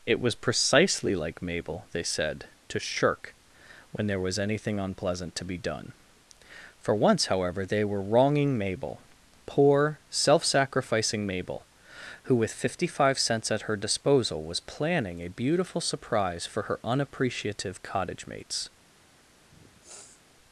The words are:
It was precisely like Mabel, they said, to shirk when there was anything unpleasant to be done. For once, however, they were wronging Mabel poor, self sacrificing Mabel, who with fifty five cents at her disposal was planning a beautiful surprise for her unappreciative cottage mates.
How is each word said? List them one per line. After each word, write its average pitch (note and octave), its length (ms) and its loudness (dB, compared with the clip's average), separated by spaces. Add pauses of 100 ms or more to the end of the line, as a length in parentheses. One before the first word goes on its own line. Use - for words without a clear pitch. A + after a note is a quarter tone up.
It A#2 160 2
was A#2+ 140 0
precisely - 800 2
like E2+ 280 -6
Mabel, E2+ 500 -6
they E2+ 100 -2
said, D2 420 -4 (240)
to - 100 -4
shirk - 540 -2 (580)
when G#2+ 160 -2
there G2 120 0
was F#2 180 -2
anything G#2 420 -2
unpleasant F2+ 560 -4
to F2+ 100 -8
be F2+ 120 -6
done. C2+ 340 -6 (880)
For A2 160 0
once, D#3 300 4
however, F#2 400 0
they G#2 200 0
were G2+ 180 -2
wronging C3+ 560 4
Mabel F2+ 420 -4 (460)
poor, C#3+ 520 6 (120)
self - 340 4
sacrificing A2+ 800 0
Mabel, F#2 400 -4 (580)
who C3 120 4
with A2 160 2
fifty - 340 -2
five C#3 320 2
cents - 320 0
at G#2+ 120 0
her G#2+ 140 -2
disposal G#2 680 2
was E2 160 -6
planning A#2+ 600 -4
a F2 80 -8
beautiful E3 500 -2
surprise F#2+ 720 -2
for G#2+ 120 -2
her - 200 -2
unappreciative A#2+ 1000 -2
cottage - 460 -6
mates. - 420 -8 (1800)